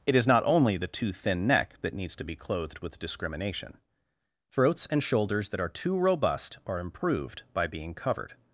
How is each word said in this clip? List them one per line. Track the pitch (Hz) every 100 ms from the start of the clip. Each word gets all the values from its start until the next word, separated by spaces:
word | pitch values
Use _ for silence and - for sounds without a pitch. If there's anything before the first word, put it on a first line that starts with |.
It | -
is | 127 117
not | 120
only | - 165 123 92
the | 92
too | - 110
thin | 90 107 90
neck | 104 117 - -
that | 85
needs | 87 90
to | -
be | 76
clothed | 80 - 95 78 -
with | 85 -
discrimination. | 82 - 82 76 101 90 - - _ _ _ _ _ _ _
Throats | - 131 175 -
and | 147
shoulders | - 117 104 104 101
that | 92
are | 87
too | - 180 190
robust | 185 175 101 71 - - -
are | 90
improved | 90 - 175 107 67 - _
by | 90 85
being | 80 80
covered. | 85 131 82 - - _